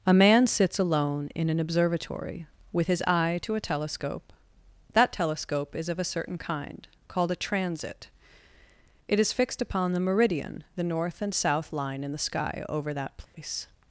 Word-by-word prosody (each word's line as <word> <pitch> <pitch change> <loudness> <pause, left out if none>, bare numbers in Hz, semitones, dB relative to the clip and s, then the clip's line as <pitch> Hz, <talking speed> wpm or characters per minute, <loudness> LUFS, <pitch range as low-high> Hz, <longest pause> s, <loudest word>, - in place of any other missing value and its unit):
A 185 - +8
man 215 +6 +9
sits 195 -4 +2
alone 145 -5 +1
in 160 0 0
an 160 - +1
observatory, 170 0 -1 0.3
with 170 -1 +1
his 180 -2 +1
eye 170 -1 +3
to 220 - -2
a 220 - -1
telescope. 150 -3 -4 0.6
That 240 +3 +6
telescope 155 -4 -2
is 165 +1 -4
of 170 +1 -3
a 180 0 -1
certain 170 0 -5
kind, 160 -3 -7 0.2
called 175 -1 0
a 180 - 0
"transit." 180 -5 -4 1.0
It 205 - +2
is 215 -2 +4
fixed 250 0 0
upon 185 -6 0
the 180 - 0
meridian, 185 -5 +1
the 175 - -2
north 170 +1 -3
and 200 -2 -2
south 150 -1 +1
line 140 -2 -4
in 140 0 -5
the 150 - -2
sky - - -3
over 150 -1 -4
that 135 -1 -6
place. - - -8
170 Hz, 175 wpm, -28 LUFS, 155-185 Hz, 1.0 s, man